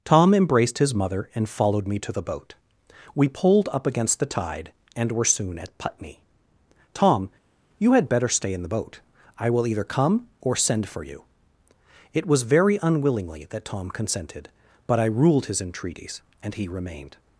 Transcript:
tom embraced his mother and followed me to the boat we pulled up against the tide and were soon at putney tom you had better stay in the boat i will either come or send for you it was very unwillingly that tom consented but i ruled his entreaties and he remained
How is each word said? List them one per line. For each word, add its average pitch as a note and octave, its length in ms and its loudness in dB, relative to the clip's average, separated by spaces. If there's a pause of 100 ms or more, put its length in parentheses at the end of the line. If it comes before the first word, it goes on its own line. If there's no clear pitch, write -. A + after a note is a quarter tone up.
tom E3+ 300 6
embraced D3+ 460 2
his C#3 160 0
mother F#2+ 400 -2
and A2 120 -2
followed G#2 400 0
me G2+ 120 -4
to - 120 -8
the G#2 140 -6
boat - 320 -10 (640)
we C#3+ 100 4
pulled F#3+ 460 4
up C3+ 120 -4
against A#2 360 -2
the C#3 100 -2
tide E2 400 -6 (240)
and A#2 160 -2
were A2+ 140 -2
soon F#2 340 -2
at F#2 180 -14
putney - 440 -10 (720)
tom A#2 380 2 (480)
you B3 160 4
had G3 120 4
better B2 220 0
stay - 240 -4
in F2+ 100 -6
the F2 120 -6
boat - 260 -8 (380)
i A#2 120 0
will A#2+ 160 2
either G#2+ 160 -2
come F3+ 460 0 (120)
or B2+ 140 -2
send A2 320 0
for E2+ 160 -12
you C#2 220 -16 (880)
it D#3+ 140 -2
was C#3+ 160 2
very F3+ 380 4
unwillingly A#2 720 0
that A2 140 -8
tom F#2 260 -8
consented F2 600 -8 (360)
but A#2 140 2
i A2+ 60 2
ruled C3 400 4
his G2+ 140 -6
entreaties - 600 -10 (200)
and G#2+ 140 -8
he G#2 140 -6
remained E2+ 480 -10 (220)